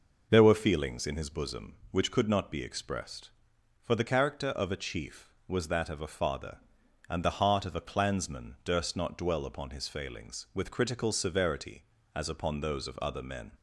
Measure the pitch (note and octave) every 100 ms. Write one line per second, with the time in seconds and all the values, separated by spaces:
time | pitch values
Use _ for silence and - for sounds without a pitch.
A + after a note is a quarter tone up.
0 | _ _ _ A2 A2 G#2 G#2+ E2 C#2 A#1+
1 | D#2 D2 D2+ D#2 C2+ B1 G#1+ - - F#2
2 | - - G#2+ G2+ - D2+ A#1+ - - B1
3 | - - - _ _ _ _ _ - A#2
4 | A2+ C3 C#3+ - C#3 - F#2+ F#2+ - F2+
5 | D2 - - _ - F#2 D#2+ E2+ D#2+ D2+
6 | D2+ - E2 C2+ G1+ - _ _ _ _
7 | - F2 E2+ - G2+ G2+ - E2 - G2+
8 | G2+ G2 E2 C2+ A1+ A#1 - F2 - -
9 | E2+ - F2 D#2+ C#2 - C2+ C2+ - D2+
10 | C2+ A1+ A1+ - - F#2+ F2+ - B2 A#2+
11 | A2+ G2+ F#2+ F#2 F2+ C#2+ - - _ _
12 | _ - D#2+ D#2 E2 D2 D2+ C#2 B1+ A#1+
13 | C#2+ C#2 C2 C2 G#1+ -